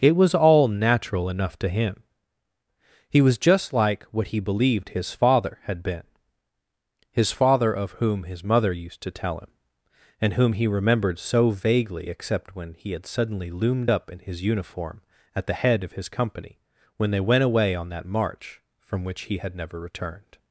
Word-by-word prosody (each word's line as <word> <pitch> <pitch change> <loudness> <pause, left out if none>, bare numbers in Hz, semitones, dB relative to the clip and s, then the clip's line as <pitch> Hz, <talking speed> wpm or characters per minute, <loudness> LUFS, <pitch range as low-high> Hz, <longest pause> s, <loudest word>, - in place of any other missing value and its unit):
It 145 +4 +7
was 185 -1 +5
all 155 -4 +8
natural 105 -4 +1
enough 95 -1 -4
to 95 - -1
him; 105 +1 -2 1.1
he 145 - +5
was 130 -3 +5
just 185 - +4
like 105 -5 +1
what 110 -2 -4
he 110 - -2
believed 105 +1 0
his 90 0 -5
father 125 0 +3
had 90 -4 -6
been, 90 -4 -5 1.1
his 110 -4 +2
father 130 -4 +4
of 100 -1 -6
whom 105 -5 -1
his 90 0 -11
mother 110 -2 +3
used 85 0 -12
to - - -7
tell - - -5
him, - - -17 0.7
and 105 -2 +1
whom 125 -2 +3
he 115 +3 -1
remembered 100 -3 +1
so 120 +3 +3
vaguely 105 -4 -1
except 90 +2 -6
when 85 -3 -11
he 95 +3 -9
had 90 - -9
suddenly 105 -7 -4
loomed 120 +6 0
up 105 -7 0
in 90 - -14
his 90 -2 -10
uniform 105 -2 -4 0.3
at - - -5
the - - -3
head 115 -6 +4
of 90 - -10
his 95 -2 -8
company, 115 0 -6 0.4
when 105 -1 0
they 100 -1 0
went 120 +7 +4
away 115 -6 +3
on 85 -1 -6
that 85 -1 -9
march 105 +3 -5 0.2
from 95 -2 -7
which 95 0 -7
he 100 -3 -5
had 90 0 -8
never 85 -1 -9
returned. 85 +2 -11
105 Hz, 185 wpm, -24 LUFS, 90-120 Hz, 1.1 s, all